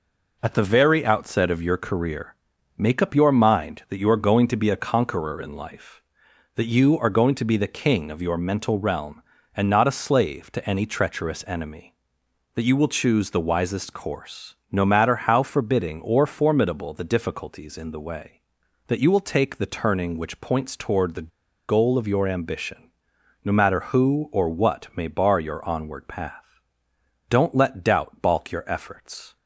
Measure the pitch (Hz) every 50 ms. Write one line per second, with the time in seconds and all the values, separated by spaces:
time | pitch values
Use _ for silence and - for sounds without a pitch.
0 | _ _ _ _ _ _ _ _ - 160 - 123 104 92 110 123 139 156 160 160
1 | - 110 107 - - - - 101 92 87 87 82 85 87 90 - - - 101 87
2 | 85 82 76 76 - - _ _ _ _ _ _ _ _ _ - 98 113 127 -
3 | - - - 147 147 147 139 123 110 110 110 87 73 76 76 - - _ 101 95
4 | 98 104 113 107 - 104 107 120 123 117 120 107 104 104 98 - - - - 117
5 | 120 - - 90 78 76 76 80 73 73 73 73 73 76 73 - - - - _
6 | _ _ _ _ _ _ _ _ _ _ _ - 117 117 117 123 135 139 160 -
7 | 117 113 95 113 117 131 139 - 123 110 113 101 101 - - - - 151 135 90
8 | 76 76 78 80 90 87 85 85 87 92 101 107 - - 110 101 98 101 90 78
9 | 76 76 - - _ _ _ _ _ _ _ - 101 98 101 104 120 139 139 -
10 | - - 143 131 101 76 69 69 - - - - - 107 98 95 110 110 - -
11 | 101 87 - - 90 82 78 - - - 87 82 80 76 76 82 _ _ _ _
12 | _ _ _ _ _ _ _ _ _ _ _ - 117 120 131 139 151 143 - -
13 | - 127 113 107 98 - - 92 80 82 82 87 90 87 98 90 - - _ -
14 | - 80 73 - - - - - - - _ _ _ _ 101 98 98 98 104 104
15 | 113 120 120 - - - 113 123 135 - - 143 120 107 131 120 92 80 78 80
16 | 78 98 113 131 147 - - - 151 151 151 139 107 87 80 73 80 78 76 -
17 | 87 80 117 113 - 92 80 - - 71 - - 78 76 - 80 80 80 78 78
18 | 76 80 82 76 - - _ _ _ _ _ _ _ _ _ _ _ - 123 -
19 | 127 165 196 202 190 - - 139 139 - - - 104 - - - - 110 98 92
20 | 87 87 85 82 82 - - _ - - 127 131 135 - - _ - - 104 95
21 | 92 87 80 82 80 80 _ _ _ _ _ _ _ - 107 107 113 123 127 127
22 | 107 104 101 98 98 95 95 90 85 80 82 - - - - - _ _ _ _
23 | _ _ _ _ _ _ _ _ _ 104 101 107 101 98 95 87 - - - 127
24 | 131 135 143 147 151 - - 104 90 82 82 82 107 107 - - - - _ -
25 | 82 80 76 98 92 101 98 87 78 78 76 78 - 87 82 80 78 76 73 67
26 | _ - - - 82 76 - - _ _ _ _ _ _ _ _ _ _ _ _
27 | _ _ _ _ _ _ 120 123 160 170 - 131 135 - - 95 87 110 104 82
28 | 73 - - _ - 92 85 78 - - 90 80 - - 82 78 - - - -
29 | _ - - - - - _ _ _